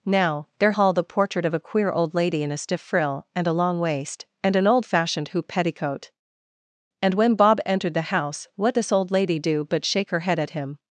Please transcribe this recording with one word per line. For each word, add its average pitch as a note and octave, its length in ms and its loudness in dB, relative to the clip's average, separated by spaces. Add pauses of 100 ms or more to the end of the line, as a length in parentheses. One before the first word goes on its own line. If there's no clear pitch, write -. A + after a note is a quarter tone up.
Now E3+ 420 0 (120)
there G#3 160 4
hall G3 160 4
the F3 120 0
portrait F#3+ 420 -2
of D#3+ 80 0
a D#3+ 60 -2
queer G#3 300 -2
old E3 240 0
lady E3+ 280 0
in D3 100 -2
a D3 60 -4
stiff - 240 -6
frill D3+ 520 -2
and F3 140 -2
a D#3+ 60 0
long F3 260 0
waist, D#3 460 -4 (180)
and G3 120 2
an F#3+ 120 4
old A#3+ 160 4
fashioned E3 460 -2
hoop E3+ 180 -4
petticoat; D#3+ 640 -4 (920)
and F#3+ 120 2
when A3 220 4
Bob G#3 280 6
entered F#3+ 300 -2
the D#3+ 180 -2
house D3 440 -4
what A#3 220 0
this A#3 180 -2
old F#3+ 200 2
lady F#3 280 0
do D3+ 240 0
but D3+ 220 -2
shake G3 240 -2
her E3+ 120 -2
head F3 180 0
at D3+ 120 -4
him! C#3+ 280 -8 (160)